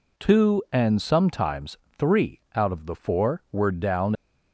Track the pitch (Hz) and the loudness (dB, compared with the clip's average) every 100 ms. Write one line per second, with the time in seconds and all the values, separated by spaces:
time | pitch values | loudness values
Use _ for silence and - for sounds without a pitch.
0 | _ _ - 214 214 202 - 131 113 104 | _ _ 4 4 4 0 -2 0 2 0
1 | - 160 190 - 80 71 73 - _ - | 2 0 0 0 -4 -4 -12 -18 _ -4
2 | 143 208 - - _ 110 104 85 78 82 | 0 0 0 -8 _ -4 -2 -4 -10 -8
3 | - 90 110 165 _ 101 101 87 98 90 | -4 0 0 -2 _ -2 -2 -2 -4 -2
4 | 98 107 _ _ _ | -2 -4 _ _ _